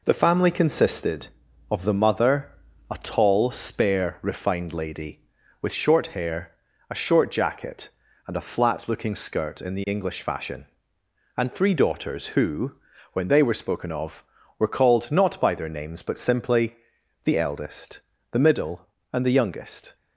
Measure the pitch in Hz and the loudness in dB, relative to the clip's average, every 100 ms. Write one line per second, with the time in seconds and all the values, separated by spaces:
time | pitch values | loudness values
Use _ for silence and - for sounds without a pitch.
0 | - - 170 180 180 175 165 - 107 - | 0 4 4 6 2 4 2 4 4 4
1 | - 78 - _ _ _ - 98 95 98 | 0 -4 -10 _ _ _ -6 -2 0 2
2 | 107 101 120 143 - - - _ _ 113 | 2 4 2 2 -4 -20 -20 _ _ -6
3 | - - 104 98 123 - - - 107 95 | -4 2 4 4 2 2 0 2 2 2
4 | 90 - 98 - - 87 87 82 80 78 | -2 -2 -6 -2 -2 -2 -4 -6 -6 -6
5 | 78 - _ _ _ _ 104 - - 160 | -10 -12 _ _ _ _ -4 0 4 2
6 | - 98 85 82 85 _ _ _ _ - | 2 -6 -4 -4 -8 _ _ _ _ -6
7 | - 165 113 - 85 - - - - _ | 2 2 2 0 -2 -2 -12 -10 -14 _
8 | _ _ - 87 - - 120 104 - 113 | _ _ -8 -8 -6 2 2 2 -4 -4
9 | 110 104 - - 76 - 92 95 101 101 | -2 0 0 -2 -4 -6 -6 -4 -2 -2
10 | 92 - - 71 - 69 69 _ _ _ | -4 -4 -4 -6 -6 -10 -14 _ _ _
11 | _ _ _ - 123 - 202 160 98 76 | _ _ _ -4 -4 0 0 2 2 0
12 | 73 69 - - 98 76 73 - _ - | -6 -6 -2 0 0 -2 -6 -8 _ -20
13 | - 95 92 147 127 110 - 90 85 78 | -8 -6 2 2 4 0 -2 -6 -4 -6
14 | 80 - _ _ _ _ 107 - 131 120 | -6 -10 _ _ _ _ -2 4 4 4
15 | - 160 190 - 107 85 80 76 76 82 | 2 2 2 2 0 0 -6 -6 -8 -8
16 | - - - 123 - 120 117 _ _ _ | -4 0 2 0 2 2 0 _ _ _
17 | _ _ - 85 78 73 73 - - - | _ _ -2 0 -2 -4 -8 -8 -10 -12
18 | _ _ _ 120 151 123 80 87 _ _ | _ _ _ 2 4 4 -2 -8 _ _
19 | _ 127 127 131 107 - - - - _ | _ -2 2 2 2 -4 -8 -8 -8 _
20 | _ | _